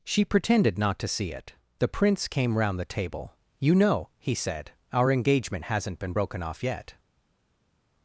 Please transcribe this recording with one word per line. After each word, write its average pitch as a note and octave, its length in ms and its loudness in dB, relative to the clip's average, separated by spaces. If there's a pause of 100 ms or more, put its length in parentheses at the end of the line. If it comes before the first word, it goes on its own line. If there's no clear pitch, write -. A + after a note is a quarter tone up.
She - 220 0
pretended F#3+ 520 4
not G#2 220 0
to G#2+ 80 -4
see F#2 240 -4
it. C2 220 -14 (260)
The A#2+ 80 2
Prince G3+ 400 0
came B2 300 0
round G2+ 220 0
the F2 60 -4
table. - 480 -8 (260)
"You D3+ 160 4
know," F#3 420 2
he - 160 -4
said, D#2 380 -6 (200)
"our B2+ 200 2
engagement B2 540 0
hasn't G2+ 340 -4
been F2+ 140 -6
broken G2 300 -4
off E2 220 -8
yet?" A#2+ 320 -6 (1120)